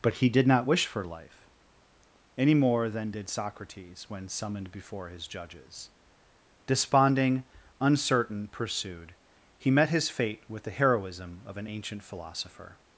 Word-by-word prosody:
But 115 -2 +1
he 125 -1 +4
did 130 +2 +4
not 130 -2 +5
wish 160 +5 +4
for 100 -4 -6
life, 80 -2 -16 0.9
any 140 +4 +5
more 120 -6 +3
than 110 -1 -6
did 105 -2 -9
Socrates 95 -4 -9
when 95 -3 -11
summoned 100 -1 -7
before 95 -1 -12
his 85 -2 -11
judges. 85 -4 -14 0.8
Desponding, 135 0 +4 0.4
uncertain, 130 -7 +2
pursued, 90 -7 -6 0.4
he 135 - +1
met 150 +3 +5
his 160 -1 +1
fate 110 -3 -4
with 110 -2 -12
the - - -8
heroism 95 -9 0
of 100 +1 -14
an 105 +1 -9
ancient 105 -1 -9
philosopher. - - -11
110 Hz, 145 wpm, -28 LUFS, 95-130 Hz, 0.9 s, not